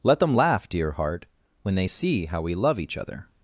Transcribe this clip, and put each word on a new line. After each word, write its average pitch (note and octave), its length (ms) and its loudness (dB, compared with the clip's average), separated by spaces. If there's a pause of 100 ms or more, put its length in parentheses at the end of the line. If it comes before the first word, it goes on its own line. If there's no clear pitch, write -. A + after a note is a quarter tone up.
Let C3+ 180 4
them D3 180 4
laugh, C3+ 340 2
dear D#2+ 240 -2
heart, D#2 320 -4 (380)
when G2 120 0
they F#2 120 2
see A2 400 0
how E2 160 -4
we E2+ 140 -2
love A2+ 260 0
each - 160 -8
other." - 320 -12 (140)